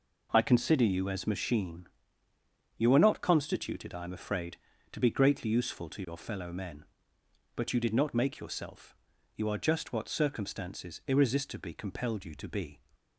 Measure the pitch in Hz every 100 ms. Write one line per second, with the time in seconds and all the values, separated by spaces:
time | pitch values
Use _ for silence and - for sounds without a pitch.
0 | _ _ _ 117 - 123 - 151 113 92
1 | 95 92 - 98 - 117 90 85 87 _
2 | _ _ _ _ _ _ _ _ 117 139
3 | 208 - - 160 - - - - - 87
4 | 87 90 - 95 85 - _ _ _ -
5 | 120 - 135 139 113 117 120 - 85 -
6 | 90 82 - 101 87 87 92 76 - _
7 | _ _ _ _ _ - 117 120 113 113
8 | 147 120 131 - 87 - 87 - - _
9 | _ _ _ - 107 104 - 160 - 117
10 | - - 151 139 98 - 90 - 90 -
11 | - 135 127 135 - - 90 82 98 -
12 | 120 110 85 76 95 104 76 73 _ _
13 | _